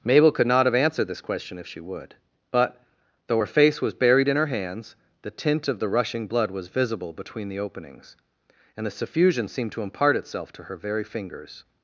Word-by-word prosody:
Mabel 150 +6 +7
could 120 - +1
not 130 +1 +5
have 125 -1 +3
answered 155 +5 +2
this - - -8
question 90 - -6
if 90 - -12
she - - -11
would; 90 +3 -11 0.3
but, - - +1 0.5
though 115 - +2
her 110 - +2
face 150 +3 +4
was - - -1
buried 130 +2 +5
in 140 - +3
her 155 +1 +3
hands, 110 -4 -6 0.3
the - - -8
tint 150 -1 -1
of 130 -7 -1
the 110 - -1
rushing 115 +1 -1
blood 115 0 0
was 95 -2 -8
visible 115 -7 -2
between 100 +5 -10
the 100 0 -7
openings, 100 0 -10 0.6
and - - -6
the - - -2
suffusion 165 - +1
seemed 115 -2 -5
to 115 - -6
impart 145 +9 +2
itself - - -7
to - - -15
her - - -9
very 105 +1 -4
fingers. 100 -5 -11
115 Hz, 210 wpm, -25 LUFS, 100-140 Hz, 0.6 s, Mabel